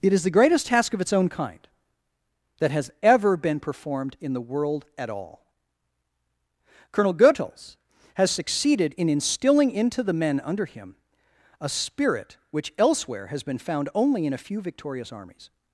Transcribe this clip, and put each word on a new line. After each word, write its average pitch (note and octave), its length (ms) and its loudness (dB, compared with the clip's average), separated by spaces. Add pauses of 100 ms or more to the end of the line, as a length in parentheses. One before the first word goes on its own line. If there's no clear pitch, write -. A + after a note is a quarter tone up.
It F#3+ 120 4
is F3+ 100 2
the F#3 80 0
greatest C#4 360 4
task A#3+ 260 2
of G3+ 80 -4
its F3+ 120 -2
own F#3+ 160 4
kind A#2 380 -8 (920)
that D3+ 120 0
has D3 200 -4 (120)
ever G#3 340 6
been D3+ 220 -2
performed C3+ 600 -8
in C#3+ 140 -6
the B2 80 -4
world C#3+ 440 -4 (120)
at B2 120 -6
all. G2 360 -12 (1500)
Colonel G3+ 220 2
Goethals G#3+ 640 2 (380)
has F#3+ 160 2
succeeded - 680 -2
in E3+ 120 0
instilling C4 600 2
into A#3 300 -2
the F#3+ 120 -2
men D#3 300 0
under F3+ 220 -6
him G2 300 -18 (640)
a C#3+ 100 -8
spirit - 680 -4 (120)
which - 280 -6
elsewhere C3 500 0
has C#3 160 -8
been C3 140 -6
found D3 360 -6
only A3 320 0
in C#3 80 -2
a B2 40 -6
few G#3 240 -8
victorious C#3 500 -10
armies. G2 380 -18 (240)